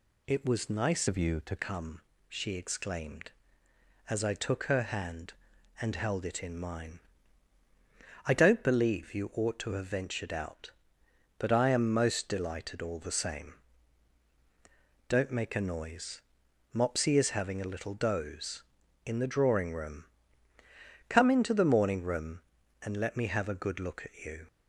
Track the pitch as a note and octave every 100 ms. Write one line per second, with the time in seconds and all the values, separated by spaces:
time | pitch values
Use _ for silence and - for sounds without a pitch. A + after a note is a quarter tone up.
0 | _ _ - C#3 C3 A2+ - G#2+ C3 E3
1 | - F#2 E2 D#2+ - F#2+ - F#2 D#2+ E2
2 | _ _ _ - A2 F#2 - - G2+ E2+
3 | D#2 C#2+ - _ _ _ _ _ _ _
4 | - G#2+ G#2 G2+ - B2+ - C3+ A2+ G#2+
5 | F2+ E2 E2 - _ _ _ - A2+ G#2+
6 | A2+ F#2+ F2 - F2+ E2+ F2+ E2 D#2+ F2
7 | _ _ _ _ _ _ _ _ _ _
8 | - - - C3+ E3+ A#3 - B2+ A#2 F#2+
9 | E2 G2+ G2+ - A2+ - A2+ G2 F#2 G2
10 | F#2 - F2 E2 D2+ - - _ _ _
11 | _ _ _ _ G#2 A#2 C3 B2+ A2+ A2
12 | A#2 - - G2 E2+ E2 - - E2+ E2+
13 | F2 - F#2 D2 C#2+ - _ _ _ _
14 | _ _ _ _ _ _ - _ _ _
15 | _ B2 D3 B2 A2+ G#2+ F#2+ E2 D#2+ E2
16 | - - _ _ _ _ _ A#2 B2 -
17 | - C#3+ C3+ G#2+ F#2+ F#2+ F#2+ F2+ G2+ G#2
18 | A#2 F#2+ D2+ D2+ - - _ _ _ _
19 | - A#2 B2+ C#3 C3+ G#2+ F2 E2 D2+ D2
20 | - _ _ _ _ _ - - - -
21 | _ A#3 B3 C4 A#3 G#3 E3+ A#2 G2+ G2
22 | F2+ E2+ D#2 E2+ _ _ _ _ - G2+
23 | A2 B2 A2 A2 G2+ F#2+ G2+ F#2 F2+ -
24 | - - D#2+ D#2 D#2+ _